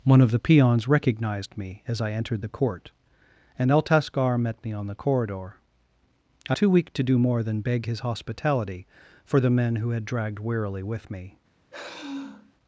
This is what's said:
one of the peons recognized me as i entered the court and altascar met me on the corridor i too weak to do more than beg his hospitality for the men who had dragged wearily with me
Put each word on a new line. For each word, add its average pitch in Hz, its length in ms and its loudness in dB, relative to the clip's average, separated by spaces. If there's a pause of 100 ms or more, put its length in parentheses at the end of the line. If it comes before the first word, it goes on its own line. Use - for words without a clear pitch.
one 131 180 8
of 120 100 6
the 117 80 0
peons 123 480 4
recognized 113 720 -2
me 98 280 -10
as 117 140 -4
i 107 120 -4
entered 110 280 -4
the 110 80 -8
court 107 440 -6 (680)
and 127 120 0
altascar 143 680 2
met 117 260 -2
me 113 80 -6
on 104 160 -6
the 101 80 -8
corridor 101 640 -4 (920)
i 170 80 0
too 202 160 2
weak 180 260 2
to 135 100 0
do 127 120 2
more 120 280 2
than 107 160 -2
beg 120 260 -2
his 117 140 -6
hospitality 113 880 -4 (360)
for - 140 2
the 127 120 4
men 120 260 2
who 113 140 -2
had 113 140 -4
dragged 107 360 -6
wearily 104 420 -4
with 107 300 -8
me 92 260 -14 (1300)